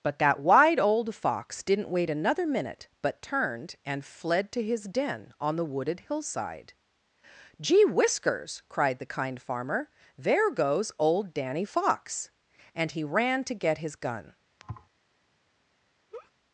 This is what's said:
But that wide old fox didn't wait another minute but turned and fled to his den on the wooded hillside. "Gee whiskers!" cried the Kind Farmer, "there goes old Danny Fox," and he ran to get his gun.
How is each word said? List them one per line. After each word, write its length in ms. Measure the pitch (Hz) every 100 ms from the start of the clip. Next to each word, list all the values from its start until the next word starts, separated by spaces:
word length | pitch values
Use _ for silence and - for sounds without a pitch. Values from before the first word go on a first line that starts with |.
But 160 | 147 143
that 200 | 147 139
wide 400 | 147 226 311 320
old 340 | 202 220 226
fox 480 | - 143 107 - -
didn't 280 | - 196 190
wait 200 | 175 170
another 380 | 151 190 311 330
minute 400 | 254 123 - - _
but 200 | - -
turned 540 | - 277 180 117 123 -
and 180 | - 143
fled 480 | - - 165 170 202
to 100 | 247
his 220 | 214 233
den 480 | 202 240 277 113 107 -
on 160 | 147
the 100 | 160
wooded 360 | 165 135 131 175
hillside. 720 | - 294 294 127 95 80 - _ _ _ _ _ - - - -
"Gee 260 | 151 370
whiskers!" 800 | 381 180 427 - - 98 71 - _
cried 320 | - 139 127
the 60 |
Kind 360 | 131 - 131 127
Farmer, 500 | - 120 127 202 294 _ - -
"there 320 | 139 311 415
goes 420 | 233 143 156 220 -
old 360 | 156 175 202
Danny 320 | 151 131 143
Fox," 680 | 208 339 381 - - - - _ _ _ -
and 180 | 147 160
he 120 | 160
ran 400 | 147 180 247 262
to 100 | 262
get 240 | 214 165 151
his 180 | 156
gun. 380 | - 139 117 76 _ _ _ - - _ _ _ _ _ _ _ _ _ _ _ _ _ 466 _ _ _